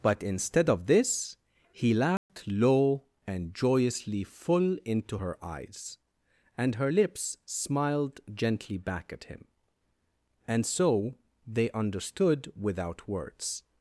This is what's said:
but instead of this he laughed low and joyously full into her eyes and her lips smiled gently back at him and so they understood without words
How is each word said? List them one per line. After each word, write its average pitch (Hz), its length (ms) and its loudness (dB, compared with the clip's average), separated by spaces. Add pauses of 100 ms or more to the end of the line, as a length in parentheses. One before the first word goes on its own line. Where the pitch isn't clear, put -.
but 104 220 2
instead 101 460 2
of 92 180 0
this - 500 2 (340)
he 117 220 2
laughed 147 540 0
low 135 560 4 (220)
and 90 280 -4
joyously 123 720 0
full 180 580 0
into 110 360 -2
her 92 280 -6
eyes - 540 -12 (580)
and 120 200 0
her 135 140 0
lips 190 560 0
smiled 143 760 -2 (120)
gently 107 440 -2
back 90 360 -8
at - 120 -14
him - 220 -16 (1000)
and 117 200 0
so 127 480 2 (320)
they 117 240 0
understood 110 840 0
without 92 540 -4
words - 560 -8 (160)